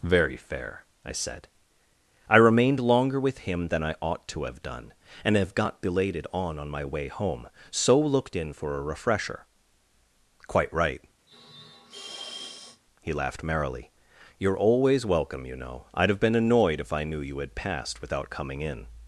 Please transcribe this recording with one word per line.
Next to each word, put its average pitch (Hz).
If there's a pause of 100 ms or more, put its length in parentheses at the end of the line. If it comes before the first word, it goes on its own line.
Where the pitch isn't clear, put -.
"Very 85
fair," - (200)
I -
said. - (800)
"I 107
remained 120
longer 127
with 131
him 87
than 82
I 78
ought 80
to 76
have 64
done, 62 (320)
and 107
have 95
got -
belated 92
on 87
on 73
my 71
way 71
home, 76 (200)
so 131
looked 135
in 78
for 71
a 71
refresher." 76 (1040)
"Quite 80
right," 78 (2000)
he 82
laughed 69
merrily. 76 (480)
"You're 95
always 123
welcome, 76
you 64
know. 64
I'd 92
have 101
been 113
annoyed 113
if 69
I 76
knew 78
you 69
had 69
passed -
without -
coming 69
in." 69 (200)